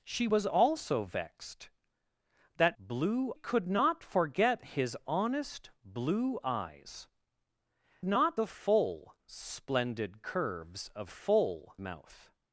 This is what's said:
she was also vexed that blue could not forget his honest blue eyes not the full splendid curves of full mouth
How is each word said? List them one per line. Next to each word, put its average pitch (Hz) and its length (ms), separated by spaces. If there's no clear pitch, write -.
she - 240
was 214 220
also 175 560
vexed - 680
that 165 220
blue 165 560
could 196 340
not 269 340
forget 190 600
his 127 440
honest 233 640
blue 170 580
eyes 90 680
not 247 340
the 220 120
full 131 680
splendid 113 960
curves 92 720
of 104 160
full 131 720
mouth - 520